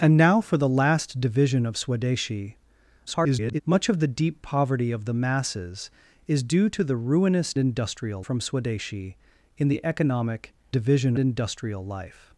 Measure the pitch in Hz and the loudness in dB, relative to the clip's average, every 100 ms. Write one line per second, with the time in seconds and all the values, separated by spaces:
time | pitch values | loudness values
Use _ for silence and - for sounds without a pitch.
0 | 156 156 165 214 - 156 139 131 143 160 | 8 8 8 4 2 0 2 2 2 2
1 | - 127 127 113 143 127 117 110 - 120 | -2 -4 0 2 2 2 0 -4 -4 -2
2 | 127 127 - 107 98 - _ _ _ _ | 0 -2 -4 -6 -8 -14 _ _ _ _
3 | - - 165 127 110 151 - 185 - 185 | -8 0 2 2 0 -4 0 2 2 0
4 | 151 123 160 - - 143 135 131 120 117 | 0 0 -2 -4 -4 -2 0 0 -2 -2
5 | 107 120 127 135 131 107 90 95 - _ | -4 -2 0 -2 -4 -8 -10 -12 -16 _
6 | _ _ - 147 120 170 214 - 151 123 | _ _ -2 -2 2 2 2 0 -2 -2
7 | 120 156 190 180 160 139 131 120 113 - | 0 2 4 2 0 0 0 0 -4 -6
8 | 113 98 92 123 - 135 120 107 - 104 | -8 -8 -4 -4 -2 -4 -4 -6 -6 -10
9 | 95 - _ _ _ - 143 143 131 - | -10 -14 _ _ _ -2 0 0 -2 0
10 | 151 123 117 113 - _ _ 131 110 139 | 0 0 -2 -4 -12 _ _ -2 2 2
11 | 131 123 131 120 110 - 113 98 95 98 | 4 2 0 0 -4 -6 -8 -8 -8 -10
12 | 82 - - | -12 -18 -20